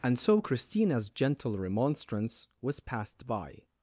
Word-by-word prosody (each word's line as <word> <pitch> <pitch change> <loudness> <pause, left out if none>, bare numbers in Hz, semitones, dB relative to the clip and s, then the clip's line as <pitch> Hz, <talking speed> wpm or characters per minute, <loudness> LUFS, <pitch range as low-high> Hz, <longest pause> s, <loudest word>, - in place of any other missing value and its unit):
And 125 -1 +4
so 210 - +6
Christina's 140 - +1
gentle 135 -3 0
remonstrance 110 +2 -1
was 140 +2 -2
passed 110 -5 -7
by. - - -5
125 Hz, 125 wpm, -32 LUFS, 110-145 Hz, -, so